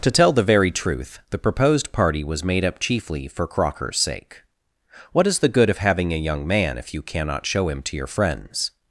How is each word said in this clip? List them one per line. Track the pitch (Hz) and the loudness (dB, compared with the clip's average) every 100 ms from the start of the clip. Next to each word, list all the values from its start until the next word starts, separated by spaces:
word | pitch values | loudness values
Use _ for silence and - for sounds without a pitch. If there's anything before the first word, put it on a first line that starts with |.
To | 135 | 2
tell | 139 170 | 4 6
the | 127 | 4
very | 101 104 95 | 4 6 4
truth, | - 92 65 65 - _ | 0 -4 -4 -8 -16 _
the | - | -4
proposed | 110 - 139 151 - | -2 2 2 2 -2
party | - 95 76 | 0 0 0
was | 73 78 | -4 -4
made | 90 92 | -2 0
up | 90 - | -2 -4
chiefly | - 120 - 76 67 | -4 -4 -4 -8 -8
for | - | -6
Crocker's | 85 - 78 - 62 - | -4 0 -2 -2 -8 -4
sake. | - 52 _ - _ _ _ _ _ - - | -4 -4 _ -20 _ _ _ _ _ -20 -4
What | 135 160 | 0 2
is | 180 | 2
the | 143 | 2
good | 123 110 | 4 4
of | 95 | 4
having | 98 90 87 | 2 2 0
a | 80 | -2
young | 78 73 73 | -2 -4 0
man | 104 82 60 | 0 0 -4
if | - | -10
you | 76 | -10
cannot | - 85 76 71 | -8 -6 -4 -4
show | - 98 87 | -4 -2 -2
him | 69 | -4
to | - | -6
your | 76 65 | -8 -6
friends? | - 98 57 - - - _ _ | -2 -2 -2 -8 -8 -8 _ _